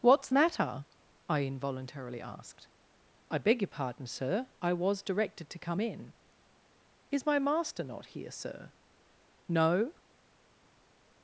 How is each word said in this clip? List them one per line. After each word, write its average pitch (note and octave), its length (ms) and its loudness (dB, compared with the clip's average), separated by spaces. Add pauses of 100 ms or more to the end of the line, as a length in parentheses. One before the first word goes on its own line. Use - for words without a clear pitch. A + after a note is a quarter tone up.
'What's - 320 6
matter?' E3 520 2 (440)
I D3 140 2
involuntarily C3 760 -6
asked. - 480 -14 (640)
'I D#3+ 80 0
beg A3 240 4
your G3 60 0
pardon, B2+ 400 -6
sir, F3+ 400 -2 (140)
I F3 120 2
was F#3+ 280 0
directed F#3+ 500 -2
to - 80 -12
come F3 220 -2
in. F3+ 340 -6 (960)
Is C#4+ 160 -2
my D4 120 4
master C#4+ 460 0
not B2 240 -10
here, - 240 -10
sir?' - 400 -10 (760)
'No. F3 440 4 (1300)